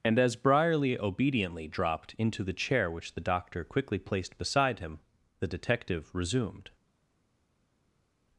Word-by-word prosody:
And 115 0 +4
as 125 -2 +5
Brierly 140 +1 +4
obediently 100 - 0
dropped 80 +1 -2
into 110 -1 0
the 95 -2 -3
chair - - +2
which 85 0 -9
the - - -7
doctor 90 0 -2
quickly 120 - -2
placed 100 -2 -5
beside 130 +7 +2
him, 80 -3 -10 0.4
the - - -2
detective 85 -5 -2
resumed. 90 +5 -2
100 Hz, 130 wpm, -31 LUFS, 90-125 Hz, 0.4 s, as